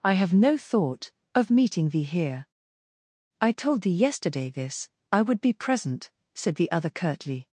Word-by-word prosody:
I 195 0 +4
have 190 -1 +2
no 260 +10 +6
thought 195 - -2 0.2
of 250 -3 +3
meeting 235 -10 +4
thee 155 0 -1
here." 145 -3 -4 0.9
"I 225 +1 +4
told 275 +1 -1
thee 190 - 0
yesterday 175 - 0
this 130 +1 -7 0.2
I 200 +1 +5
would 225 -2 +1
be 250 -2 +3
present," 210 - -3 0.2
said 195 -7 -3
the 170 +2 0
other 165 0 0
curtly. 140 -5 -5
185 Hz, 165 wpm, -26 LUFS, 145-230 Hz, 0.9 s, no